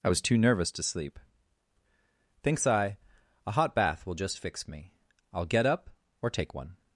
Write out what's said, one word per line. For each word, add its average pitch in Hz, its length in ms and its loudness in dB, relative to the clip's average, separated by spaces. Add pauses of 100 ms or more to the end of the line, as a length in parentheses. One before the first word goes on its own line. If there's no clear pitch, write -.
I 92 60 2
was 90 120 2
too 120 160 2
nervous 110 340 4
to - 120 -8
sleep. 73 360 -6 (1200)
Thinks 147 220 0
I, 101 320 2 (480)
"A - 60 -4
hot 147 240 0
bath 87 300 2
will 90 100 -6
just 95 240 -4
fix - 280 -8
me. 76 260 -14 (400)
I'll 90 120 -2
get 110 200 2
up 147 240 0 (320)
or 117 80 -2
take - 240 -4
one." 71 240 -12 (180)